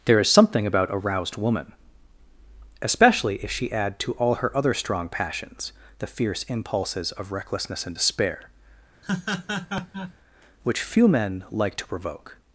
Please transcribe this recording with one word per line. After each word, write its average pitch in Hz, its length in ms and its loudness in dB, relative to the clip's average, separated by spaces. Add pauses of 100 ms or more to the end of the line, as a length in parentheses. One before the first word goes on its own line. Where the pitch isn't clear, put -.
There 113 140 8
is 104 120 4
something 202 360 4
about 95 280 2
a 101 40 -2
roused 95 400 -2
woman: 104 360 -2 (1080)
especially 208 560 4
if - 140 -8
she - 200 -4
add 101 280 -2
to - 140 -4
all 120 220 2
her - 200 -2
other 135 180 2
strong 87 360 -2
passions, - 640 -8 (260)
the - 80 -6
fierce 107 360 -2
impulses 101 680 -4
of 98 180 -10
recklessness 98 540 -6
and 87 100 -8
despair; - 580 -2 (2250)
which - 200 0
few 233 240 6
men 101 440 2
like 104 260 0
to - 100 -12
provoke. 85 500 -8 (180)